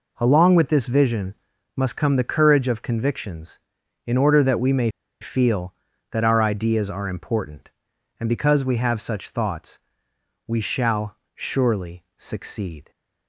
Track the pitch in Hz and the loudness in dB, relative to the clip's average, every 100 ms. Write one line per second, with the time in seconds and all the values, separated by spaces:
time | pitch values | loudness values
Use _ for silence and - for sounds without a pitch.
0 | _ _ 120 147 180 175 151 147 123 135 | _ _ 2 6 6 6 4 0 2 2
1 | 135 113 92 - _ _ _ - 131 - | 2 0 -6 -10 _ _ _ -4 -4 0
2 | 147 135 123 - 156 143 127 113 - 117 | 0 0 0 2 4 4 2 -4 -2 -2
3 | 131 - 107 82 80 - _ _ _ _ | -2 -4 -8 -10 -12 -18 _ _ _ _
4 | - 123 143 147 131 107 131 135 120 - | -2 2 4 4 4 2 0 0 -2 -4
5 | _ _ - 131 123 101 90 _ _ _ | _ _ -6 0 2 2 -4 _ _ _
6 | _ 113 113 113 107 104 113 110 98 92 | _ 0 2 2 2 0 0 0 -2 -4
7 | 98 90 - 113 71 73 - _ _ _ | -6 -6 -4 -4 -4 -12 -20 _ _ _
8 | _ _ 113 117 147 147 131 120 123 117 | _ _ -4 0 2 2 0 -2 -2 -2
9 | - 107 - - 107 82 - - _ _ | -4 -6 -6 -4 -4 -4 -10 -18 _ _
10 | _ _ _ _ - 117 - - 120 107 | _ _ _ _ -4 -4 -2 -2 0 0
11 | 107 _ _ - - 139 127 104 87 87 | -4 _ _ -12 -4 0 0 0 -4 -12
12 | _ _ - 107 - - 95 78 - _ | _ _ -8 -8 -6 -4 -6 -8 -16 _
13 | _ _ | _ _